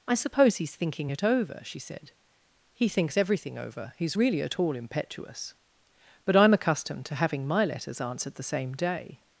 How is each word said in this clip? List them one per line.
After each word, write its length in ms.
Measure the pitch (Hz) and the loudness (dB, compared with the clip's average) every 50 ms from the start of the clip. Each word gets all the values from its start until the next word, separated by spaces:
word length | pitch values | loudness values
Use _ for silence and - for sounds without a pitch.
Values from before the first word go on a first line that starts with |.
| _ | _
"I 80 | - 240 | 0 0
suppose 420 | 240 - 302 - 277 277 240 - | 0 0 -2 6 6 6 6 6
he's 180 | - 165 147 - | 2 -6 -6 -4
thinking 360 | - 175 165 139 - 151 139 | -4 -4 -4 -2 -4 -4 -4
it 140 | 139 - 202 | -2 0 2
over," 380 | 214 254 254 214 139 - 120 117 | 2 2 2 0 -4 -8 -14 -14
she 160 | - - - | -14 -14 -14
said; 320 | - - - - - - _ _ _ _ _ _ _ _ _ _ _ _ _ | -12 -12 -12 -12 -14 -18 _ _ _ _ _ _ _ _ _ _ _ _ _
"he 140 | - 240 | 0 0
thinks 300 | 202 - 202 170 151 - | 2 2 2 0 2 2
everything 400 | 202 196 180 208 175 - 135 123 | 2 2 2 0 -2 -2 -8 -10
over; 360 | 120 117 117 113 117 104 - - | -8 -10 -8 -8 -10 -12 -12 -6
he's 200 | _ 170 156 - | _ -4 -2 2
really 280 | 202 240 262 208 143 | 2 2 2 2 0
at 160 | 147 165 - - | -2 -2 -2 -2
all 180 | 180 165 139 | 0 0 -2
impetuous. 800 | 123 117 117 - 151 - _ - - - - 127 - - - - _ _ _ _ _ _ _ _ _ _ - - _ _ | -4 -8 -6 -6 -6 -6 _ -10 -14 -12 -14 -12 -14 -14 -14 -16 _ _ _ _ _ _ _ _ _ _ -20 -20 _ _
But 120 | - 185 | 4 6
I'm 160 | 196 208 214 | 8 8 8
accustomed 540 | 214 - - 175 151 - - - 147 135 127 | 8 6 4 0 0 0 -2 -8 -8 -8 -6
to 80 | - 151 | -8 -2
having 320 | 123 170 160 - 139 135 | 0 0 0 0 -4 -2
my 180 | 139 165 208 214 | 0 0 0 0
letters 360 | 160 - - - 139 123 - | 0 -2 -6 -8 -10 -6 -6
answered 340 | 135 123 127 131 - 139 - | -6 -6 -4 -6 -8 -10 -8
the 80 | - | -10
same 320 | 135 - 151 135 131 131 131 | -8 -4 -4 -4 -4 -6 -4
day." 460 | 131 175 180 180 120 120 - 143 - _ _ _ _ | -4 -4 -2 -2 -4 -8 -12 -18 -20 _ _ _ _